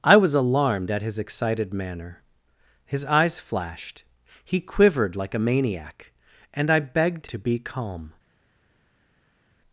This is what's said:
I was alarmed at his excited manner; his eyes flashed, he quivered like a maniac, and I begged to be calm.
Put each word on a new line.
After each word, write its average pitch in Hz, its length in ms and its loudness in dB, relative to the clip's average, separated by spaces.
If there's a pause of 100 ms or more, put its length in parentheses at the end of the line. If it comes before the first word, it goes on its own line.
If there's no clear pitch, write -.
I 175 140 8
was 185 160 4
alarmed 127 560 2
at 104 140 -2
his 107 160 -4
excited 107 560 -4
manner; 87 480 -8 (640)
his 139 180 -6
eyes 151 380 0
flashed, - 640 -8 (400)
he 180 160 0
quivered 131 560 2
like 95 160 -4
a 117 60 -2
maniac, 113 760 -2 (400)
and 151 160 -2
I 156 100 4
begged 160 480 -2
to 113 100 -10
be 120 220 -2
calm. 92 540 -8 (1600)